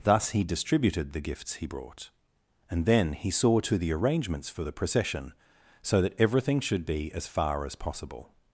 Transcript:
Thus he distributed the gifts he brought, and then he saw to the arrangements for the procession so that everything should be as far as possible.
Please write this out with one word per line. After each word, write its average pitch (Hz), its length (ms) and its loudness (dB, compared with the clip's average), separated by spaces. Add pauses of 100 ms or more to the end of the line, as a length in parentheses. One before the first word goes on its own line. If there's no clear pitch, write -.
Thus 107 280 4
he 104 120 2
distributed 87 680 0
the 78 80 -4
gifts - 340 -8
he 80 120 -8
brought, 67 440 -12 (640)
and 87 140 0
then 101 280 4
he 92 180 -4
saw 113 300 4
to 107 160 0
the 85 140 0
arrangements 92 580 -2
for - 140 -8
the 73 120 -6
procession 82 600 -2 (480)
so 101 200 2
that 92 180 0
everything 127 420 4
should 92 240 -2
be 76 280 -4
as 85 140 -6
far 73 400 -2
as 69 100 -10
possible. 67 600 -10 (180)